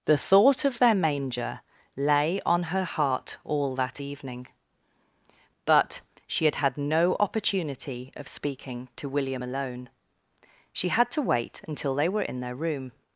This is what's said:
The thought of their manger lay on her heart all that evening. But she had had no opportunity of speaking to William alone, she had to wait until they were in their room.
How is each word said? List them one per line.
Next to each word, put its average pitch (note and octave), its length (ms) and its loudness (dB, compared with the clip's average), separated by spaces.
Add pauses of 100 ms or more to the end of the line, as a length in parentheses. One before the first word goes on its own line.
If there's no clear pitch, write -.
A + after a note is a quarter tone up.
The D3+ 120 6
thought A3 480 4
of C4 140 0
their A#3 160 6
manger C3+ 680 -2 (340)
lay D3 500 2
on F3 180 4
her F3+ 200 0
heart C#3+ 600 -2
all C#3+ 320 0
that B2+ 260 -2
evening. C3+ 480 -8 (1200)
But - 360 2 (260)
she - 180 -2
had D3 120 2
had C#3 200 0
no D#3 420 2
opportunity D3 960 -2
of - 120 -10
speaking C3 680 -6
to C#3+ 140 -6
William C3+ 340 -2
alone, B2+ 480 -6 (880)
she F3+ 120 -2
had A3+ 240 2
to D4 100 -2
wait B2 440 -2
until C#3+ 280 -2
they D3 120 0
were G3+ 140 -2
in B2+ 200 -4
their B2 140 -4
room. C#3 380 -4 (220)